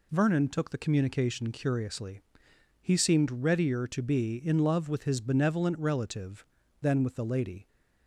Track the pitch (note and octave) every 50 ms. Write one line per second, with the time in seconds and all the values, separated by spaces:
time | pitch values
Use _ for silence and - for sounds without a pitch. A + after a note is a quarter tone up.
0 | _ _ D#3 E3+ G#3 A3 F3+ C#3+ C#3+ C3 - - D#3 - - - - D#3 D3+ C#3+
1 | C3+ B2+ - C#3 B2+ B2 - - A#2+ A2+ A2 - - C#3 B2 A#2 A2 G#2 - -
2 | A2 F#2+ G2 G2+ _ _ _ - _ _ _ _ _ _ _ _ _ - F3+ E3+
3 | - - E3 D#3 D3+ C3 B2+ A#2+ C3 D#3+ F3 E3+ F3 C#3+ B2+ A#2+ B2 A#2+ - C3+
4 | B2 A#2+ D3 C3 A2+ A2 A2+ A#2+ C#3+ D#3+ D#3 D#3+ D3+ D3+ D#3+ F3 D#3+ D3 D3+ C#3+
5 | - D3 C3+ B2 G#2+ B2 C3 C3+ D3 D#3 D#3+ E3+ F3 F3 E3+ D#3 D3+ D3+ D3+ C3
6 | A2+ - - A2 F#2+ F#2 G2+ - - _ _ _ _ _ _ _ - C#3+ C#3 C3+
7 | C3 B2+ - - A#2 A2+ B2 C3 A#2+ G2 F2+ G2 - _ _ _ _ _ _ _
8 | _